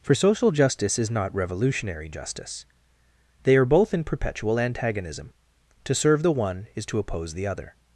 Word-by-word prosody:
For 140 - +3
social 215 - +4
justice 130 - +2
is 115 -2 -1
not 95 -4 -2
revolutionary 95 -3 -3
justice. 75 -3 -10 0.8
They 130 - +7
are 130 -1 +6
both 200 - +4
in 175 -4 0
perpetual 120 -8 -3
antagonism: 115 - -4 0.5
to 135 - -1
serve 150 +2 +4
the 175 - +5
one 105 - -3
is 110 - -7
to 110 - -2
oppose 85 -5 -7
the 95 +4 -5
other. 95 - -8
115 Hz, 165 wpm, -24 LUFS, 95-140 Hz, 0.8 s, They